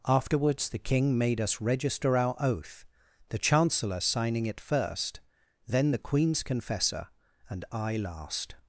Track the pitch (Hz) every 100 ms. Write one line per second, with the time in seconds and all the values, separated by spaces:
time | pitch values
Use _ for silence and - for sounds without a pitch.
0 | - 131 - 147 147 139 - 107 - 131
1 | 139 120 120 113 107 - 110 131 139 -
2 | 135 127 123 127 139 92 - - - _
3 | _ _ - 113 - 151 165 - 104 92
4 | - 117 113 117 113 - - 143 104 -
5 | - - - _ _ _ - 123 147 127
6 | - 143 160 156 - 127 - 101 - -
7 | - _ _ _ - 95 - 113 110 110
8 | 95 80 76 - - -